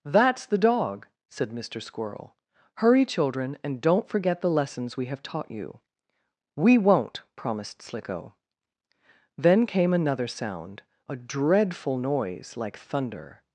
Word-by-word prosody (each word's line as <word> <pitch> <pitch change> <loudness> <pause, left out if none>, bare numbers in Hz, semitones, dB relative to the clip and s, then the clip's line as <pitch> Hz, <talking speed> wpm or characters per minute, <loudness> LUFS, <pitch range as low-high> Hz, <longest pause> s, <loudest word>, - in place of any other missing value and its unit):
"That's 250 - +4
the 205 - +1
dog," 220 - +2 0.2
said 110 - -5
Mister 115 -1 -8
Squirrel. 110 -1 -10 0.4
"Hurry, 245 +4 +6
children, 130 - -2
and 140 -3 -5
don't 180 - +2
forget 185 -5 -1
the 180 - +1
lessons 140 -6 -2
we 130 -2 -4
have 140 0 -8
taught 155 -1 -8
you." 105 -3 -11 0.7
"We 235 - +7
won't!" 195 -4 +3
promised 105 -3 -7
Slicko. - - -9 1.0
Then 185 +8 +6
came 180 -3 +2
another 140 -8 0
sound, 100 -5 -9 0.2
a 140 - -7
dreadful 140 - 0
noise, 130 -6 -4
like 110 -3 -6
thunder. 130 -7 -7
140 Hz, 135 wpm, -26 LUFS, 120-185 Hz, 1.0 s, We